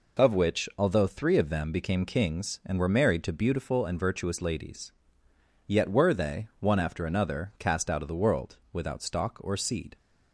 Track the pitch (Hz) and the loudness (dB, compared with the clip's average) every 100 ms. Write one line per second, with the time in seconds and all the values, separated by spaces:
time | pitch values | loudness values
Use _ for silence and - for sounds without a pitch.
0 | _ - 131 98 85 - - - 101 107 | _ 4 4 6 2 0 -8 0 2 4
1 | 98 - 151 180 78 78 78 82 - 92 | 2 0 2 2 2 -2 -2 -4 0 0
2 | 90 131 92 82 101 - - 92 90 107 | 0 0 0 -2 -6 -10 -4 0 2 4
3 | 147 85 87 78 113 139 - 127 92 87 | 4 2 -2 -2 0 0 -2 -2 0 -2
4 | 92 - 87 82 87 78 78 - - _ | -2 -2 -4 -4 -4 -4 -6 -14 -18 _
5 | _ _ _ _ _ _ - 104 92 104 | _ _ _ _ _ _ 0 2 4 4
6 | 180 113 76 80 110 _ 98 101 82 - | 2 2 -2 -4 -10 _ 0 2 0 -4
7 | 82 95 101 73 92 _ 98 80 - 78 | -2 0 -2 -4 -8 _ -2 -2 -2 -4
8 | 73 82 107 73 - - _ 87 80 67 | -4 0 0 0 -4 -18 _ -8 -6 -8
9 | - 85 104 - 90 98 - 107 - - | -6 -4 -4 -6 -6 -4 -4 -6 -8 -20
10 | _ _ _ | _ _ _